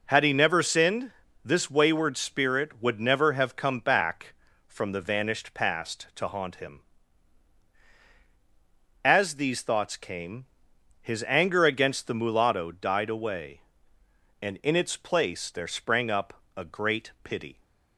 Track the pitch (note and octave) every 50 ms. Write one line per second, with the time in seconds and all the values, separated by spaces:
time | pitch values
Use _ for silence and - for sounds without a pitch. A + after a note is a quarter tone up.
0 | _ - C3 D3 D3 D3 C3+ C3+ D3+ D#3+ F3 E3+ D3+ - - D#3+ D#3+ F3 G#3 A#3+
1 | C4 A#3 _ _ _ _ _ _ _ A2 D#3 F3+ - - C3+ D3 D3+ D#3+ D#3+ D#3
2 | D#3+ D3 C3 - - - _ C#3 C3+ C3 B2+ C3+ D3 D3+ - A2 A2 A#2+ A2+ G#2
3 | A2+ B2 C3+ C3+ D3+ D3+ C3+ C3+ C3+ A#2+ - - - C#3 C3 A#2+ - C#3 C3 G#2
4 | F2 D#2+ - - - - _ _ _ _ _ _ _ _ - - A2+ G2+ F#2+ G2
5 | F2 F#2+ G#2 G#2 G#2+ G#2+ A2 - - - _ - A#2 G2 F2 D#2+ D#2+ - - -
6 | - - _ - G2 F2+ F#2+ G2+ F#2+ F2+ - - F2+ D2 C#2+ C#2+ _ _ _ _
7 | _ _ _ _ _ _ _ _ _ _ _ _ _ _ _ _ _ _ - _
8 | _ _ _ _ _ _ _ _ _ _ _ _ _ _ _ _ _ _ _ _
9 | - C3 D#3 F#3+ G3+ E3+ D3 C#3 D3 C3 B2 - - - A#2 G#2+ G2+ - - -
10 | - - F#2+ F2 E2+ E2+ G#2 B2 C3 _ _ _ _ _ _ _ _ _ _ _
11 | - - A#2 G#2+ A#2 - C3 D3+ F3 G3 F3 F3+ E3+ D3+ C3+ B2+ C3+ C3+ C3 -
12 | - - A#2+ A2+ A2+ A#2 A2 A2 A#2 A#2+ A2 F#2+ E2 E2+ E2+ F2+ - G2 F#2+ G2+
13 | G#2+ G#2+ A2 A2 A2 A2 G2 F2 D2+ C#2 D2 D2+ _ _ _ _ _ _ _ _
14 | _ _ _ _ _ _ _ _ - G#2 G2 - - C#3+ D#3+ F3 F3 - - -
15 | - - F3+ E3+ C#3 F#2 F2 - - - _ F2+ E2+ E2 - - _ - A2+ A#2+
16 | B2 A2+ G#2 G2+ G2 _ - _ _ _ _ G2 F2 D#2+ - - G#2 G#2+ A2 A2+
17 | - - - _ _ - A#2 F2+ D#2+ C#2 C2+ _ _ _ _ _ _ _ _